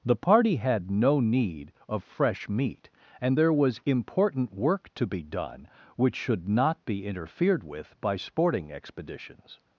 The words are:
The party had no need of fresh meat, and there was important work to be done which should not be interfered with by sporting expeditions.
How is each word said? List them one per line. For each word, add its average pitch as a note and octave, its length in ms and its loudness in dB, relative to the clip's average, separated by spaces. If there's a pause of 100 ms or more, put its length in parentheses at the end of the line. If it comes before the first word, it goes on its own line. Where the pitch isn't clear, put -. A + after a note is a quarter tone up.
The A#2+ 120 4
party G#3+ 400 4
had G#2 340 0
no A#2+ 300 4
need A2 520 0 (160)
of G#2+ 160 -4
fresh - 460 -2
meat, A2+ 400 -2 (300)
and C3 180 2
there D#3+ 160 4
was C#3 320 2
important C3+ 680 0
work C3+ 420 -2
to A#2+ 120 -2
be F2+ 160 -4
done D2+ 460 -8 (280)
which B2 200 2
should F#2 320 -2
not B2+ 380 0
be G2+ 200 -4
interfered G2+ 580 -2
with D2+ 360 -12
by G2+ 160 0
sporting G#2 560 -2
expeditions. - 880 -14 (180)